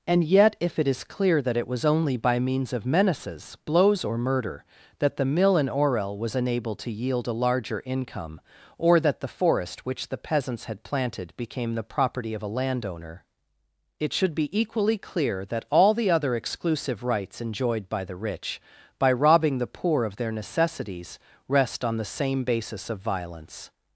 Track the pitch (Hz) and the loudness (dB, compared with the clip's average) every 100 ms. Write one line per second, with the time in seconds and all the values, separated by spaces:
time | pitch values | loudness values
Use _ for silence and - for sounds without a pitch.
0 | - 175 156 190 214 - 170 - 135 131 | 2 2 6 6 6 4 -4 0 0 0
1 | - - 190 160 123 117 107 123 151 156 | -6 0 2 2 2 0 -2 0 2 2
2 | 156 127 123 123 127 131 131 120 110 160 | 2 0 2 2 0 0 -2 -4 0 2
3 | 208 156 - 78 - - - 165 202 208 | 2 0 -6 -10 -14 -14 0 4 4 4
4 | - 113 123 131 107 73 _ - - _ | -2 -2 0 0 -2 -8 _ -20 -20 _
5 | 147 - 135 156 196 180 135 127 147 120 | -2 0 0 2 4 4 2 0 2 2
6 | 98 101 113 131 123 120 113 104 123 107 | -2 -4 -2 0 0 0 -2 -6 -6 -4
7 | 127 123 120 113 123 127 113 107 131 131 | -2 -2 -2 0 0 0 -2 -6 -4 -4
8 | 127 104 82 78 _ - - - 165 170 | -4 -8 -8 -12 _ -20 -20 -2 4 4
9 | 147 - 139 - 180 117 90 - - 127 | 4 -2 -8 0 2 2 -2 -8 -8 -6
10 | - 131 - 151 131 120 - 101 - 139 | -6 -10 -2 -2 -2 -8 -8 -10 -4 -2
11 | 123 - 90 - 120 - 117 113 107 - | -2 -4 -10 -8 -8 -4 -2 -4 -4 0
12 | 135 - 110 107 104 117 131 127 107 85 | 0 0 -6 -6 -4 -2 -2 -2 -4 -8
13 | 82 90 _ _ _ _ _ _ _ _ | -10 -14 _ _ _ _ _ _ _ _
14 | 151 - 190 151 - 208 220 233 208 220 | -4 0 0 0 0 0 -2 0 0 0
15 | - 180 131 95 98 113 - 156 196 220 | -4 -2 0 -2 -4 -6 2 6 6 4
16 | 214 165 135 120 - - 175 156 - 104 | 2 2 2 -2 -4 -4 -2 0 -2 -4
17 | 123 110 98 - 117 107 123 113 95 104 | -2 -2 -2 -6 -6 -2 0 0 -2 -4
18 | 90 92 107 85 - - _ - - _ | -4 -4 -4 -4 -8 -12 _ -20 -20 _
19 | 135 123 151 165 151 131 120 - 180 151 | 2 4 6 6 4 0 -4 -2 0 2
20 | 110 98 117 110 101 - - - 104 90 | 0 -2 -4 -4 -4 0 0 0 -8 -8
21 | 87 - _ _ - 139 127 - 120 113 | -10 -16 _ _ 0 2 2 -2 -2 -2
22 | 107 - 135 135 123 117 - 101 - 104 | -4 -4 -2 0 0 -2 -2 -10 -6 -6
23 | 104 95 87 82 78 - - _ _ | -2 -4 -4 -10 -14 -18 -20 _ _